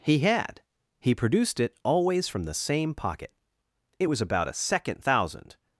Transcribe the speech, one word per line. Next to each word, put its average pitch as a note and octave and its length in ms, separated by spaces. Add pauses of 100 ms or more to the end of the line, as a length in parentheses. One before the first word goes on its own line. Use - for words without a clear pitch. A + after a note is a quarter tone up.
He D3+ 180
had. G#3 420 (380)
He B2 160
produced E3+ 440
it A#2+ 240
always F3+ 440
from F2+ 180
the D#2 100
same D#3 400
pocket. - 380 (680)
It F#3 100
was C#3+ 160
about F2+ 260
a B1+ 60
second - 500
thousand. A2+ 540 (240)